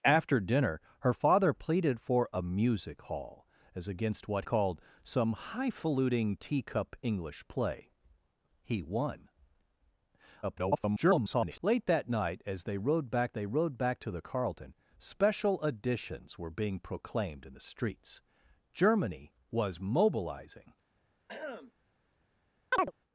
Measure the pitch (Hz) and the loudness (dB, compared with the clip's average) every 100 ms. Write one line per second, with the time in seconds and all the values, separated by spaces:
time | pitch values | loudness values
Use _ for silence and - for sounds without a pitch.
0 | 127 156 - 131 90 127 117 80 _ _ | 6 4 4 2 4 2 2 -2 _ _
1 | 127 120 151 190 185 120 - 170 165 120 | 0 4 4 6 4 2 0 2 2 0
2 | - 123 120 92 90 92 120 110 - 71 | 2 2 2 -2 0 2 2 2 -4 -14
3 | - 76 60 - _ _ _ 95 90 92 | -8 -8 -8 -16 _ _ _ -10 -8 -2
4 | 110 104 - 101 - 113 98 87 - - | -2 -2 -2 -2 0 2 2 -2 -12 -20
5 | - 131 113 110 - 220 269 - 160 135 | -4 0 0 0 -6 -4 -4 -2 -2 2
6 | 131 120 110 98 - 143 - 110 98 - | 2 2 0 -2 -2 -2 0 -4 -4 -6
7 | 120 101 80 - - - 104 65 - _ | -2 -2 -4 -10 -8 -2 -2 -2 -12 _
8 | _ _ _ _ _ _ - 113 76 107 | _ _ _ _ _ _ -4 -4 -2 -2
9 | 143 - - _ _ _ _ _ _ _ | -2 -6 -18 _ _ _ _ _ _ _
10 | _ _ - - 98 - 95 - 104 104 | _ _ -20 -8 -8 -2 0 0 0 4
11 | 170 175 107 127 110 - 185 240 - 160 | 4 4 2 0 0 -2 0 0 2 0
12 | 117 117 87 92 - 95 - 101 113 160 | 2 0 0 -2 -6 -6 -4 -2 0 0
13 | 127 123 120 113 101 131 165 113 127 127 | 0 -2 -2 -2 -2 0 -2 0 -2 -2
14 | 113 87 - 127 120 85 69 - _ - | -6 -6 -4 -2 -2 -4 -14 -18 _ -20
15 | - - 202 202 208 185 151 110 123 120 | -20 2 2 4 0 2 -2 0 -2 -2
16 | - 76 - - 82 80 107 92 - 92 | -4 -12 -12 -8 -8 -2 -2 -2 -6 -8
17 | - 120 95 73 71 67 - - 113 - | -4 -4 -4 -6 -14 -16 -16 -4 -4 -4
18 | - - _ _ _ _ _ - 190 220 | -16 -20 _ _ _ _ _ 2 4 4
19 | 120 73 71 _ _ 113 101 87 95 131 | 0 -4 -16 _ _ -2 -2 -2 0 2
20 | 214 123 85 71 - 110 - _ _ _ | 4 2 -4 -8 -12 -18 -20 _ _ _
21 | _ _ _ - 302 214 262 _ _ _ | _ _ _ -10 -10 -10 -16 _ _ _
22 | _ _ _ _ _ _ _ 508 277 - | _ _ _ _ _ _ _ 2 2 -4
23 | _ | _